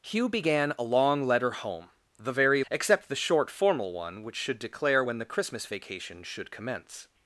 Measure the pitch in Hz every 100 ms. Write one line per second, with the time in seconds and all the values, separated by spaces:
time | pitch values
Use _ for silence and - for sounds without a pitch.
0 | - 214 247 226 160 151 147 147 117 123
1 | 139 143 131 120 123 - 110 82 87 _
2 | _ _ 113 127 135 139 131 151 - 202
3 | - 131 - 160 123 - 196 156 98 87
4 | 85 95 110 - - 120 117 - 147 135
5 | 127 117 113 - - 113 - 101 - 92
6 | - 85 87 - 95 - 113 104 - -
7 | - _